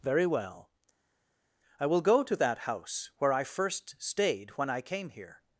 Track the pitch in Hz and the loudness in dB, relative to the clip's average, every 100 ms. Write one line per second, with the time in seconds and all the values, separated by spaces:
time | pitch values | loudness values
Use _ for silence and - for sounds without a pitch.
0 | 135 147 180 143 95 90 - _ _ _ | 2 2 2 0 -2 -12 -20 _ _ _
1 | _ _ _ _ _ _ _ _ 143 175 | _ _ _ _ _ _ _ _ 2 4
2 | 165 254 269 220 127 113 - 104 - - | 6 4 4 2 2 0 -4 -6 -6 -10
3 | - _ 139 135 135 - 190 - - - | -10 _ 2 2 -2 -4 -4 -4 -10 -10
4 | - - 196 104 104 - 139 127 - 190 | -6 0 0 0 -8 -6 -4 -4 -4 -8
5 | 180 117 90 - _ | -8 -12 -16 -18 _